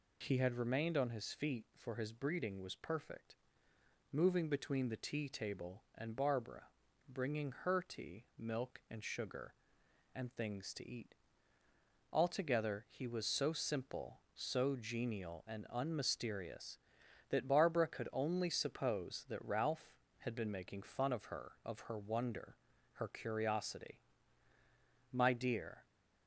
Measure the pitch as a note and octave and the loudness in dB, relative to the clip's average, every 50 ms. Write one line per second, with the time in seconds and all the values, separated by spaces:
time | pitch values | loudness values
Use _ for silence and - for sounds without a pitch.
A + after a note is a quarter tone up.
0 | _ _ _ _ - - C#3 B2+ C3 B2+ A#2+ A#2+ A#2+ A#2+ B2+ C#3 D#3+ E3+ D#3+ D3 | _ _ _ _ 0 2 4 4 4 4 4 2 2 2 2 2 2 2 2 2
1 | B2+ A#2+ A#2 A2 - - - - D3+ D#3 C3+ A2+ - _ _ - - B2 A2 A#2 | 2 2 0 -4 -4 -6 -4 -2 0 0 0 -2 -4 _ _ -8 -6 -4 -2 -2
2 | A2 G#2+ A2+ A2+ C#3 D3 F3 F3 B2+ G#2+ G2 G2 F#2+ F#2+ - _ - - D#3+ D3+ | -2 -4 -4 -2 -2 0 0 0 -2 -2 -4 -4 -6 -8 -8 _ -4 -2 -2 -2
3 | - - - - _ _ - _ _ _ _ _ _ _ _ _ _ _ _ _ | -2 -8 -12 -12 _ _ -20 _ _ _ _ _ _ _ _ _ _ _ _ _
4 | _ _ - C#3+ E3 F#3 F3+ F3+ E3 D3+ D3 C3+ - - C#3+ C3+ B2+ A#2+ A2+ - | _ _ 2 4 6 6 6 4 2 2 0 0 2 0 2 2 2 2 0 -2
5 | - - - D3 D3 C3 - - A#2+ G#2 G2+ F#2 F2 F2 F#2 G2+ _ _ - - | -4 -4 -2 -2 -2 -4 -4 -4 -2 -2 -2 -2 -4 -8 -8 -10 _ _ -10 -8
6 | A2+ A2+ A2 B2 C#3 D3 C#3+ C3 A2+ B2+ B2 - - - _ _ _ _ _ _ | -6 -6 -2 2 2 4 4 2 0 -2 -12 -12 -14 -18 _ _ _ _ _ _
7 | _ - B2+ C3 B2+ C#3 D3+ D3+ D3 C#3 A#2+ - - F3+ F#3 F#3 F3 - - - | _ -10 -4 -2 -2 0 0 -2 -2 -4 -6 -2 0 2 2 2 0 -4 -10 -10
8 | B2 D2 F2 A2 - _ _ - A2+ A2+ A2+ A2+ B2+ - _ - _ _ A#2 A2 | -8 -10 -10 -12 -14 _ _ -6 -4 -2 0 0 0 -2 _ -20 _ _ -10 -6
9 | - - - - A2 - - C2+ A#1 - - _ _ _ _ _ _ _ _ _ | -6 -4 -4 -4 -4 -6 -6 -10 -10 -10 -14 _ _ _ _ _ _ _ _ _
10 | _ _ _ C3 B2+ A#2+ _ - A2+ G#2+ G#2 G2 F#2 - - - - - B2 A#2+ | _ _ _ -6 -6 -6 _ -4 -2 -2 -2 -4 -6 -8 -10 -8 -10 -8 -8 -10
11 | - - - _ _ _ _ _ _ _ _ _ _ _ _ _ _ _ _ _ | -10 -12 -18 _ _ _ _ _ _ _ _ _ _ _ _ _ _ _ _ _
12 | _ _ - D3 F3 F3 - - F3 D3+ B2 A2+ A2 A2 G2+ G#2 - _ - - | _ _ 4 4 4 4 2 -2 2 4 4 4 4 2 0 -2 -4 _ -8 -6
13 | C3 A#2+ A#2 A2+ G#2 - - - C#3 B2+ - - - - D3+ C3+ B2+ _ - D#2+ | -4 -2 -2 -2 0 0 2 4 2 2 2 0 0 0 0 0 -2 _ -6 -6
14 | C2 - - - _ _ _ - - - - B2+ B2+ C#3+ C#3 B2 A2 G#2+ A#2 A#2 | -6 -6 -10 -16 _ _ _ -8 -6 0 2 4 4 4 2 0 -4 -4 -2 0
15 | B2 B2 A2 G2+ F2+ E2+ E2+ - - A2 A2+ G#2+ F#2+ - - B2 C#3 D#3+ E3 D3+ | 0 0 0 -2 -4 -6 -6 -8 -8 -8 -8 -8 -8 -4 -2 -2 0 0 0 2
16 | C#3 - - - - A2+ G#2 G2 F2+ D#2 - - - - - _ _ _ - - | 2 2 2 2 0 -2 -2 -2 -4 -6 -8 -10 -10 -12 -12 _ _ _ -20 -20
17 | - - - - - _ - C3+ - C3 C#3 D3 D#3+ E3+ E3 E3+ E3 D#3 - - | -20 -20 -20 -20 -4 _ 0 0 4 6 8 8 8 8 6 4 2 2 0 -4
18 | A#2+ - - C3 C#3 D#3+ F3 F#3 F3+ F3 - - - C3+ - - C#3 B2+ A2 G2 | -4 -2 0 0 2 2 2 2 2 0 0 0 -2 -2 -2 0 2 2 2 2
19 | F2 F#2+ - - - - A2+ - - A2+ G#2 G#2+ A#2 C#3+ D#3+ - - - - _ | -2 -4 -6 -8 -6 -6 -6 -6 -2 0 2 2 4 2 2 -2 -6 -20 -20 _
20 | _ _ _ _ - B2 A2+ A#2 A2+ G#2+ G2+ F#2+ F2+ - - G2+ G2 - - - | _ _ _ _ -6 -4 -2 0 -2 0 -2 -2 -4 -6 -8 -8 -8 -8 -2 0
21 | C3+ C#3 C3 G#2 - - F2 C#2+ B1 - - - _ A2 A2 - - - A2+ G#2+ | 2 2 2 -2 -2 -6 -8 -8 -8 -10 -14 -10 _ -8 -8 -8 -6 -6 -6 -6
22 | G#2 G2+ A2 A#2 B2+ B2 G#2+ F#2 - - - _ _ _ _ _ _ _ _ - | -2 0 0 0 0 0 -2 -4 -8 -10 -16 _ _ _ _ _ _ _ _ -4
23 | A#2 G2+ - - - A#2 A2 A2 A2 A2 G#2+ G#2+ - - - F#2+ - - - - | -4 -4 -4 -6 -4 -2 0 2 2 2 2 2 0 -2 -6 -8 -10 -10 -14 -16
24 | _ _ _ _ _ _ _ _ _ _ _ _ _ - _ _ _ _ _ _ | _ _ _ _ _ _ _ _ _ _ _ _ _ -20 _ _ _ _ _ _
25 | _ _ - B2+ B2 B2+ B2+ A#2 B2+ B2+ A#2+ G2 D#2+ F2 F2+ - - _ _ _ | _ _ 2 6 6 6 6 4 2 2 2 2 -2 -4 -10 -14 -18 _ _ _
26 | _ _ _ _ _ | _ _ _ _ _